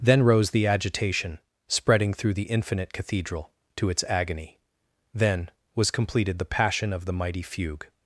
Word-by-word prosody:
Then 130 +2 +7
rose 110 -4 +6
the 110 +2 +2
agitation, 95 -4 0 0.3
spreading 105 -3 +4
through 105 +1 -1
the 100 +2 -5
infinite 110 -5 -2
cathedral, 85 -6 -6 0.2
to - - -1
its 90 -1 +1
agony; 85 -3 -3 0.5
then 100 -6 +1 0.2
was 110 -3 +3
completed 105 -5 -1
the - - -5
passion 110 -2 +1
of 90 -1 -6
the 95 - -3
mighty 90 0 -4
fugue. 80 -5 -7
100 Hz, 155 wpm, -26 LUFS, 90-110 Hz, 0.5 s, Then